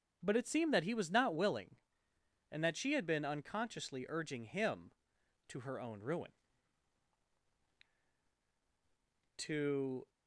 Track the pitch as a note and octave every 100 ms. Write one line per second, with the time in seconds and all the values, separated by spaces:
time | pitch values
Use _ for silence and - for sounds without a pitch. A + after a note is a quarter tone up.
0 | _ _ F3 A3 A#3+ D4+ E4 G#3 E3 A#3
1 | D#3+ G#3+ C4 D#3+ G3+ A#2+ F#2 - _ _
2 | _ _ _ _ _ D3+ E3 D#3 C4+ D4
3 | E3+ D#3 D3 D3+ - G#3 A#3 D#3+ - C3
4 | B2+ E3 D#3 B2+ A2+ F3 G#3+ G2 E2+ _
5 | _ _ _ _ - G#2+ B2+ B2+ A#2+ G#2
6 | A2 E3+ G#2 _ _ _ _ _ _ _
7 | _ _ _ _ _ _ _ _ - _
8 | _ _ _ _ _ _ _ _ _ _
9 | _ _ _ - - D3+ D3 C#3 C3+ B2+
10 | - _